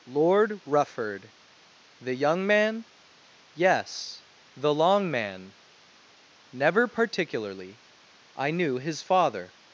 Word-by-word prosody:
"Lord 190 - +2
Rufford; 135 -8 -2 0.7
the 130 +1 -5
young 155 +8 0
man?" 215 +2 +3 0.7
"Yes; - - 0 0.3
the 150 +3 +1
long 180 +4 +3
man." 100 -6 -5 1.0
"Never 165 - +3
particularly. 110 - -4 0.5
I 140 +3 -2
knew 160 -7 -1
his 155 +2 -6
father." 155 - 0
150 Hz, 90 wpm, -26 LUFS, 125-190 Hz, 1.0 s, man